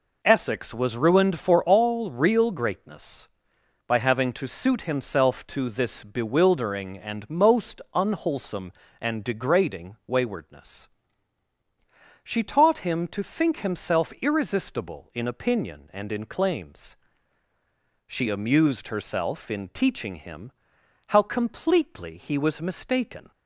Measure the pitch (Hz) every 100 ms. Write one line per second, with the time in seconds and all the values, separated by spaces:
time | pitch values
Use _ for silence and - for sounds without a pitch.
0 | _ _ - 220 - 107 - 113 123 117
1 | 160 185 196 175 - 170 - 202 233 233
2 | 214 120 131 226 233 160 117 95 - 76
3 | - - - _ _ _ _ _ _ 120
4 | 127 127 127 - 131 - 135 233 - 143
5 | - 147 131 - - 143 127 107 120 -
6 | 104 120 113 139 185 165 110 101 95 95
7 | 107 107 101 165 208 240 - - - 165
8 | 202 202 175 135 - 101 92 - _ _
9 | 117 110 104 113 127 175 175 90 87 110
10 | - 127 123 92 76 67 - - - _
11 | _ _ _ _ _ _ _ _ _ _
12 | - _ - 233 214 - 320 311 180 165
13 | 170 - 202 - 330 311 196 180 - 165
14 | 160 - 277 311 233 196 - - 90 76
15 | - - 120 120 - 240 107 73 71 98
16 | 101 107 110 - 190 135 76 71 - -
17 | _ _ _ _ _ _ _ _ _ _
18 | _ - 120 101 107 147 156 120 - 107
19 | - 98 87 160 - 104 95 - 262 -
20 | 104 87 87 78 117 _ _ _ _ _
21 | _ 208 208 247 233 - 320 349 - -
22 | 85 82 - 143 151 151 170 - - 262
23 | 240 - - _